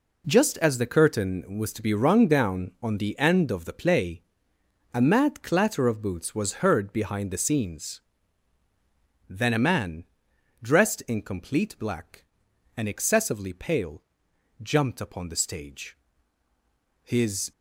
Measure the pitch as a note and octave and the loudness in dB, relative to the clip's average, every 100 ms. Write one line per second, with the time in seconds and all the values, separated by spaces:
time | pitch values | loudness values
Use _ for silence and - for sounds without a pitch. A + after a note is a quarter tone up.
0 | _ _ D3+ F#3+ D4+ - D#3+ B2+ A#2 D#3 | _ _ 4 4 4 2 0 0 2 6
1 | D#3 C#3 F#2+ F#2 - G2+ G#2+ - G#2+ G#2 | 6 4 -2 -4 -6 -6 -6 -4 -2 2
2 | C3+ A3 G#3 D3 G#2 F#2 F#2 _ A#2 G#2 | 4 6 6 4 2 -2 -6 _ -4 -2
3 | G#2 - D3 F#3 C#3+ F#2+ E2+ - E3 E3 | -4 0 2 4 2 -2 -6 -4 0 0
4 | F2+ E2 _ _ _ _ _ _ _ A#2+ | -2 -8 _ _ _ _ _ _ _ 2
5 | C3 A3+ D4 - - E3+ G#3 - B2 A2 | 4 4 2 -2 -2 0 0 0 0 0
6 | G#2 F2 - G#2+ G2+ - F#3+ C#3 G2+ A2 | -6 -6 -6 -4 -4 0 2 2 0 -4
7 | G#2 G2+ G2+ F2+ - D3 F#2+ D#2 - - | -4 -4 -4 -4 -2 -2 -2 -8 -14 -16
8 | _ _ _ _ _ _ _ _ _ _ | _ _ _ _ _ _ _ _ _ _
9 | _ _ _ F#2+ A#2+ A#2 C3+ F3+ F#2 D#2 | _ _ _ -2 0 2 2 2 -2 -8
10 | - _ _ _ _ _ A2+ D#3+ A3 - | -16 _ _ _ _ _ 2 4 4 -2
11 | - A2 - F#2 - C#3+ G#3+ - G#2+ E2+ | -4 -6 -4 -8 -2 -2 -2 -6 -8 -8
12 | - - _ _ _ _ _ - G#2 - | -12 -20 _ _ _ _ _ -6 -6 -4
13 | - A3 - A2 F#2+ - - D3+ E2+ D#2 | 0 0 0 -6 -6 -8 -4 -2 -2 -10
14 | _ _ _ _ _ _ A2 D3+ C3+ - | _ _ _ _ _ _ -2 0 0 -4
15 | - F#2+ F2 E2 - D#2 C#2+ C#2 - _ | -12 -10 -8 -4 -4 -6 -12 -16 -18 _
16 | _ _ _ _ _ _ _ _ _ _ | _ _ _ _ _ _ _ _ _ _
17 | _ A#2+ A#2 G2 - _ | _ 0 0 -2 -8 _